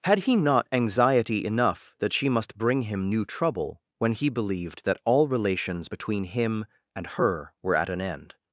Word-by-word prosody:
Had 205 +2 +5
he 250 +6 +3
not 145 - +4
anxiety 120 -2 +3
enough 115 +3 0
that - - -1
she 140 - +2
must 115 -5 -1
bring 120 +4 +1
him 100 -3 -4
new 110 +2 0
trouble - - -3 0.2
when 115 0 +2
he 145 +7 0
believed 100 - -5
that - - 0
all 135 +6 +5
relations 95 - -1
between 105 -2 -4
him 110 +2 -2 0.3
and - - -8
her - - -1
were - - +1
at 85 - +1
an 90 0 -4
end? 90 -7 -7
115 Hz, 185 wpm, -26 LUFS, 100-125 Hz, 0.3 s, Had